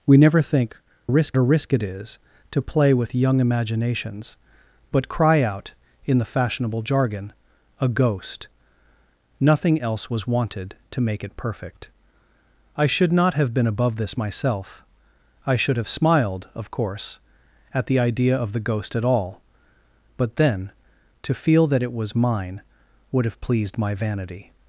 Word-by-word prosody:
We 140 -1 +10
never 155 +3 +8
think 135 -6 0 0.3
risk 145 +1 +2
a - - +5
risk 145 +3 +3
it 125 -5 +3
is 100 +3 -8 0.3
to 140 - 0
play 140 +1 +3
with 120 -1 0
young 130 +1 +3
imaginations, 115 -2 -2 0.5
but 135 -1 0
cry 160 -2 +4
out, 105 -6 -3 0.3
in 130 -2 +3
the 115 - -3
fashionable 115 -3 -1
jargon, 110 -5 -1 0.5
"A 130 - +1
ghost! 115 -6 -1 0.9
nothing 155 +3 +4
else 110 0 -4
was 115 -4 -3
wanted 110 -5 -3 0.2
to - - -4
make 105 -3 -2
it 100 - -11
perfect." 115 -4 -9 0.9
I 150 - +3
should 170 +5 +3
not 175 +1 +4
have 145 -6 0
been 125 -3 +2
above 115 +1 0
this 110 -3 -3
myself. 105 -2 -3 0.6
I 130 -2 +3
should 130 +3 +1
have 115 -2 -3
smiled, 140 - +2
of 115 -2 -10
course, 100 -4 -6 0.5
at - - -2
the 130 -1 +2
idea 125 +2 +2
of 120 -5 -4
the 120 - -3
ghost 105 -1 -3
at 115 +1 -1
all, 115 -8 0 0.8
but 120 -2 -2
then 100 -11 +1 0.5
to - - -1
feel 160 0 +4
that 130 -3 +2
it 120 0 -4
was 110 -2 -5
mine 105 -5 -1 0.5
would 130 -2 +1
have 115 - -5
pleased 110 -4 -2
my 105 -1 -1
vanity. 100 -3 -7
120 Hz, 160 wpm, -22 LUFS, 105-135 Hz, 0.9 s, We